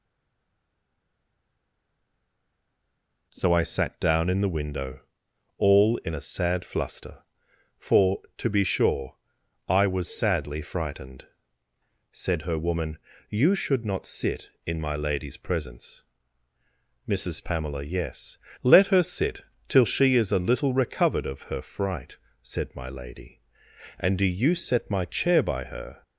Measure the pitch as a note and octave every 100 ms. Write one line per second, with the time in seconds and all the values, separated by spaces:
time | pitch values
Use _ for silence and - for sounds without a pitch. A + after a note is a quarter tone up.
0 | _ _ _ _ _ _ _ _ _ _
1 | _ _ _ _ _ _ _ _ _ _
2 | _ _ _ _ _ _ _ _ _ _
3 | _ _ _ - F#2 E2+ E2 - D#2+ _
4 | E2+ D#2+ E2+ F#2+ G2 D#2+ D2+ C#2+ C2+ C2
5 | _ _ _ _ _ _ G2+ G2+ G#2+ A#2
6 | F#2 D2+ - - F2 F2+ - - C#2 -
7 | - - _ _ _ _ _ _ - A2+
8 | F#2+ G2 - - A2+ G2+ G2 - G#2+ D2
9 | C2 _ _ _ _ _ - F#2+ G2+ F#2
10 | F2 - A2 F2 D2 D2+ D#2 F2 D2+ C#2+
11 | C2+ C2 - _ _ _ _ _ _ _
12 | _ - - E2+ D#2+ D#2+ E2+ E2 D#2+ D2+
13 | _ - _ G#2 D3+ G3 - C3+ A2 G2
14 | - - G#2 C2 - _ - E2 D#2 D2
15 | D2+ D2 C#2+ - - F2 C#2+ A1 - -
16 | _ _ _ _ _ _ _ _ _ _
17 | - G2 F2+ D#2+ - E2 D#2 C#2+ D2 F2+
18 | D2 - - - - - B2 E3+ G3 F#3+
19 | F3 - D2 - - _ _ C3+ A#2 -
20 | C3+ B2+ G#2 G2 F2 B2 C#3 B2+ B2 -
21 | E3+ F2 C#2 C2+ - C#2 - - G2 E2
22 | - - _ _ - - D2 - B1+ C2
23 | B1 A1+ A#1 _ _ _ _ - - -
24 | F#2 F#2+ G2 F2+ C3 F3 - B2 - G2+
25 | F2+ - F3 F3 F#2+ C2 C2 A#1+ A#1 -
26 | _